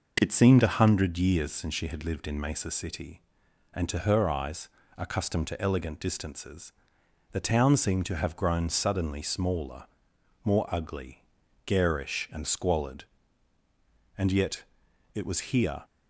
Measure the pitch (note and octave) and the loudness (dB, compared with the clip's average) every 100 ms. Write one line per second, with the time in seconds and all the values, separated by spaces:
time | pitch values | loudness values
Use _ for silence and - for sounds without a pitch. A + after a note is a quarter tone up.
0 | _ - F#2+ - B2 C3 A2+ - A2 G2+ | _ 0 0 6 8 10 6 4 6 6
1 | F#2+ E2+ F#2 F2 D2 - E2 - D#2+ D2+ | 2 2 2 2 0 -6 -8 -6 -6 -6
2 | D#2+ D2+ D#2 D2 D2 D2+ E2 - E2 - | -6 -6 -6 -6 -6 -6 -8 -8 -8 -10
3 | D2+ E2+ _ _ _ _ _ - E2+ F2 | -14 -16 _ _ _ _ _ -6 -4 -2
4 | F#2+ G#2+ F#2 C#2+ C#2+ D#2+ - _ _ - | 2 2 2 -2 -4 -8 -16 _ _ -12
5 | F2 - - F2 D#2 - G2 F#2+ D#2+ D2+ | -6 -4 -2 -2 -2 -2 -2 -2 -4 -6
6 | F#2 - D#2 C#2 - D#2+ - _ _ _ | -6 -6 -10 -12 -16 -18 -20 _ _ _
7 | _ _ _ F#2+ - A2+ C3 C#3+ G#2 F#2+ | _ _ _ -6 0 4 6 4 2 0
8 | F2 E2 E2 - F2+ E2+ E2+ - G#2 F#2+ | 0 -2 -2 0 0 0 0 0 0 0
9 | D#2+ D2 - - F2+ F2 C2+ B1 - _ | -4 -6 -8 -2 -2 -2 -4 -12 -20 _
10 | _ _ _ _ G#2+ G2+ - F2 D#2+ C#2 | _ _ _ _ 2 2 2 -4 -4 -10
11 | C2 - _ _ _ _ - F#2+ F2 D2+ | -12 -18 _ _ _ _ 0 2 4 2
12 | C#2 - - D#2 D2+ - F#2 D#2+ C#2 C2 | -4 -8 -8 -8 -6 -2 0 0 -2 -12
13 | - _ _ _ _ _ _ _ _ _ | -20 _ _ _ _ _ _ _ _ _
14 | _ - G2 F#2+ F#2 - - _ _ _ | _ -2 2 2 0 -4 -14 _ _ _
15 | _ G#2+ F#2+ F#2 - B2+ F#2 C#2+ - _ | _ -10 -6 -6 -2 0 0 -4 -14 _